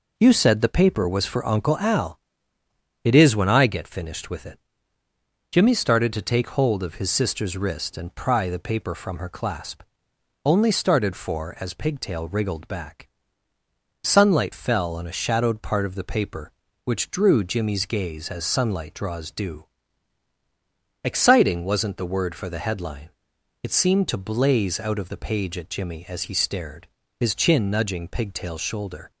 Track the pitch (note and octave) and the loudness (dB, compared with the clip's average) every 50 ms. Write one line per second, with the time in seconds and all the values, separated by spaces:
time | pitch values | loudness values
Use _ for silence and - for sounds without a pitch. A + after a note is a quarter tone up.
0 | _ _ _ _ G#3+ C4 A#3 - - A#2 G#2+ A2 A#2 - - - F#3 F#3+ - - | _ _ _ _ 6 8 8 8 6 4 4 4 2 2 4 4 4 4 4 2
1 | F#2+ F2 F#2 G2 - - - B2+ - - A2 G#2+ - D3 D3+ - G3+ A3 A3+ D3+ | 0 0 0 0 -2 0 -4 -4 0 0 0 2 2 2 0 2 2 0 2 0
2 | F2+ D#2+ - _ _ _ _ _ _ _ _ _ _ _ _ _ _ _ _ _ | 0 -4 -8 _ _ _ _ _ _ _ _ _ _ _ _ _ _ _ _ _
3 | _ A#2 A#2 D3 E3 C#3+ A2 G#2 F#2+ F#2+ A2 C3+ C#3 A2+ F#2+ E2+ E2 - - F#2+ | _ 6 8 10 8 8 6 4 2 4 6 6 4 4 2 -4 -8 -8 -8 -8
4 | E2+ D#2 D#2 - - - F2+ E2 - F#2+ E2+ _ _ _ _ _ _ _ _ _ | -8 -6 -8 -10 -8 -8 -8 -8 -8 -14 -16 _ _ _ _ _ _ _ _ _
5 | _ _ _ _ _ _ _ _ _ _ - E3+ G3 B3 B3 - - - A#2 A2+ | _ _ _ _ _ _ _ _ _ _ 4 4 6 6 4 2 2 2 4 4
6 | A#2 A#2+ A2+ A2 G2 - A#2+ A#2+ A#2+ - - - C3+ B2 G#2+ F#2+ F#2 E2+ - - | 4 0 -2 -4 -4 0 0 0 0 0 0 0 2 2 2 0 -4 -6 -6 -6
7 | G2 F2+ - - C3 G#2+ - - A2 F#2 F2 F#2 G2+ G2 E2 D2+ - - - G2 | -4 -2 0 0 -2 -2 -2 -4 -4 -4 -4 -2 -4 -4 -4 -4 -8 -10 -8 -8
8 | F2 F2 _ - - C3+ B2 A2+ F#2+ F2+ F2 F2 _ - A2+ A2 _ - E2+ - | -10 -10 _ -6 -2 0 0 0 0 -2 -4 -6 _ -4 -4 -4 _ -6 -8 -8
9 | - G2 F2+ E2 F#2 F2 - - - G#2 F2 - - - - _ - _ _ _ | -8 -10 -8 -8 -8 -10 -8 -6 -6 -6 -6 -6 -12 -14 -16 _ -20 _ _ _
10 | _ _ _ _ _ _ _ _ _ C#3 E3 G3+ A3 A#3 G3+ - - G3 E3 C3 | _ _ _ _ _ _ _ _ _ 2 4 4 4 2 0 0 2 2 2 2
11 | G#2+ G2 F2+ - - - E2+ D#2 D#2+ F2 - - A2+ - - - - D#3 D3+ C3+ | 2 0 -2 -4 -6 -6 -4 -4 -6 -8 -8 -8 -10 -10 -8 -4 -4 -4 -4 -4
12 | - - F2+ E2 E2 E2 F#2 G#2 G#2+ G2 E2 D2+ D2 _ G2+ F2 D#2 D#2 - - | -8 -6 -6 -6 -6 -4 -2 -2 -2 -2 -4 -6 -6 _ -6 -6 -6 -10 -12 -20
13 | - _ _ _ _ _ _ _ _ _ _ _ _ _ _ _ _ _ _ _ | -20 _ _ _ _ _ _ _ _ _ _ _ _ _ _ _ _ _ _ _
14 | - - - G3 G3+ G#3 F#3 C3 G#2 - - - - - A#2+ G2+ F2+ E2+ E2 E2 | -6 2 4 6 6 6 4 2 0 -2 -6 -6 -2 0 0 0 0 -2 -4 -6
15 | E2+ E2 - - - - A#2 A2+ A#2+ A#2 A2+ A2 - - A2 G2+ G2 F#2+ F#2 G2 | -6 -8 -6 -6 -2 0 0 2 2 0 -2 -2 -4 -2 -2 0 0 -2 -4 -6
16 | F#2+ - - A2 G#2 - - D#2+ D2+ - _ _ _ _ _ _ _ - A#2 - | -6 -4 -2 -2 -2 -2 -6 -12 -12 -12 _ _ _ _ _ _ _ -4 -2 -2
17 | - _ - F3 G#3 G3+ D#3+ A2+ F#2+ F2+ - A#2+ A2 G#2+ G#2 G2 - - - G#2 | -4 _ -2 2 4 6 6 4 2 0 -2 -2 0 0 -2 -2 -4 -4 -4 -4
18 | F#2+ F2 D#2+ D#2 D2+ - F#2 F2 - - - C3+ B2+ A2+ G2 E2+ D#2 D#2 _ - | -4 -4 -6 -8 -10 -10 -8 -6 -4 -2 -2 0 0 0 -2 -4 -6 -10 _ -6
19 | G#2 F#2 E2+ E2+ D#2+ - _ - G#2 F2+ D#2 D2 - _ _ _ _ _ _ _ | -6 -6 -4 -6 -8 -10 _ -6 -6 -6 -6 -10 -16 _ _ _ _ _ _ _
20 | _ _ _ _ _ _ _ _ _ _ _ _ _ _ _ _ _ _ _ _ | _ _ _ _ _ _ _ _ _ _ _ _ _ _ _ _ _ _ _ _
21 | - C3 - - - - C4 B3+ E3+ G#2+ F2 F2 E2+ F#2 G#2 G2+ A2+ G2+ F#2 - | -8 -6 -2 2 6 6 6 6 6 4 2 -2 -2 -2 -2 0 -2 -4 -4 -6
22 | F#2 F2 F#2 F#2+ F#2 F2+ - - - F2+ E2 E2+ - A2 A2 G2 F2 D#2 D2 D2 | -6 -2 -2 -2 -2 -2 -4 -6 -8 -6 -6 -6 -4 -4 -4 -4 -6 -8 -8 -10
23 | D2+ D#2 _ _ _ _ _ _ _ _ _ _ - A#2 - - - F3+ F#3+ G3 | -14 -18 _ _ _ _ _ _ _ _ _ _ -8 -4 -2 0 2 2 2 2
24 | F#3+ - - G2+ F#2+ G#2 A2 A#2 C3 C#3+ C3+ A#2 G2+ F#2 F2 - G2 A2 G#2+ G#2 | 2 0 -4 -6 -4 -4 -2 0 2 4 4 2 2 0 -2 -4 -4 -4 -4 -4
25 | F#2 F2+ G2 - - - A2+ G#2 G2 F2+ E2+ F#2 E2 - - - F#2+ F2 E2+ D#2+ | -4 -6 -8 -8 -4 -2 -2 -2 -2 -2 -4 -8 -8 -8 -6 -6 -4 -6 -6 -8
26 | D#2+ - F2+ F2 - - G2 - - - G#2 F#2 E2 D2+ D2+ D#2 - _ _ _ | -8 -8 -8 -8 -6 -4 -2 -2 -2 -2 -2 -6 -6 -8 -12 -14 -18 _ _ _
27 | _ _ _ _ B2 A2 - - - - E3 C3 G#2 G2 G2+ G#2+ A2 F#2+ F#2+ E2+ | _ _ _ _ -2 -2 0 0 2 2 4 4 2 2 0 0 -2 -2 -4 -6
28 | E2+ - - - A2+ G2+ - - - F2 E2 D#2+ - - - G#2 G#2 F#2+ F#2 E2 | -6 -6 -4 -4 -4 -4 -6 -8 -8 -6 -6 -6 -6 -6 -4 -6 -6 -6 -8 -12
29 | - - _ _ | -14 -18 _ _